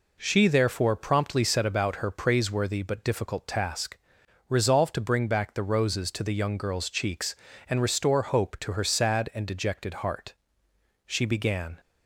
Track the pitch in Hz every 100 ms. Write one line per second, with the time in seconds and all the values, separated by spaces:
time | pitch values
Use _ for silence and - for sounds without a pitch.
0 | _ _ - 196 208 143 127 - 117 107
1 | - 143 143 139 113 - 107 101 101 -
2 | 101 - 123 123 104 104 101 101 98 104
3 | - - 113 98 - 113 92 80 - -
4 | _ _ _ _ _ 127 113 131 160 -
5 | 107 120 120 110 104 - 98 110 110 98
6 | 90 - 107 104 101 104 101 92 - -
7 | 104 87 - - - - - 127 120 -
8 | 143 139 127 127 98 - - 95 98 -
9 | 113 110 110 110 101 92 107 - 95 -
10 | 101 - - _ _ _ _ _ _ _
11 | _ - 117 110 110 95 82 85 _ _